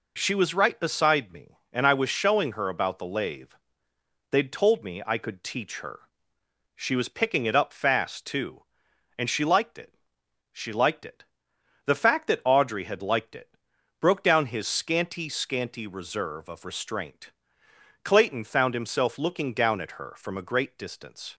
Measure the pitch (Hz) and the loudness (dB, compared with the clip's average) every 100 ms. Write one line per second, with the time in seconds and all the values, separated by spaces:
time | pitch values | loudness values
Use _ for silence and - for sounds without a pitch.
0 | _ - - 202 170 180 220 - 165 - | _ -6 -2 2 2 4 2 2 -4 2
1 | 156 156 104 82 - _ _ 117 139 139 | 4 4 0 -18 -20 _ _ 2 4 4
2 | 131 - 196 214 147 107 98 90 95 92 | 2 2 2 2 0 -4 -4 0 -2 -2
3 | 90 104 98 69 65 _ _ _ _ _ | -6 -4 -4 -6 -16 _ _ _ _ _
4 | _ _ _ 135 135 - 202 226 101 87 | _ _ _ 0 0 2 2 2 -2 -10
5 | 110 113 113 95 - 127 101 - 69 50 | -4 -4 -4 -10 -10 -10 -10 -12 -12 -14
6 | _ _ _ _ _ _ _ _ - 127 | _ _ _ _ _ _ _ _ -2 -2
7 | 120 - 220 156 113 131 - - 143 127 | -2 -2 -2 0 2 2 0 -2 0 0
8 | 90 - - 143 95 - _ _ _ _ | -2 -8 -8 -6 -6 -12 _ _ _ _
9 | _ - 123 - 147 185 226 - - _ | _ -8 -4 -2 2 2 2 -14 -20 _
10 | _ _ _ _ _ - 117 107 135 156 | _ _ _ _ _ -12 -8 2 2 0
11 | 82 _ - _ _ _ _ _ - 143 | -16 _ -20 _ _ _ _ _ -2 4
12 | 226 302 - 180 127 135 135 104 92 95 | 4 2 -2 0 4 4 4 -2 -6 -6
13 | 98 113 - - - _ _ _ _ _ | 0 -2 -2 -20 -20 _ _ _ _ _
14 | 165 196 180 160 135 110 101 - - 165 | 2 4 4 4 2 -4 -4 -6 -2 -2
15 | 170 - 156 - - 127 120 - 107 95 | -2 -8 -10 -8 -4 -4 -4 -8 -10 -10
16 | 87 107 87 78 78 82 - - - 107 | -8 -6 -6 -8 -12 -14 -12 -10 -6 -6
17 | 78 _ - _ _ _ _ _ _ _ | -6 _ -20 _ _ _ _ _ _ _
18 | - 202 233 127 107 139 127 120 113 - | 4 6 6 -2 0 2 2 0 -4 0
19 | 123 - 160 180 139 117 113 104 80 - | 0 0 -4 -2 -4 2 2 2 -4 -10
20 | 65 - - 95 92 123 139 - 90 - | -14 -12 -8 -8 -2 -2 -2 -8 -14 -12
21 | 67 - - | -18 -16 -16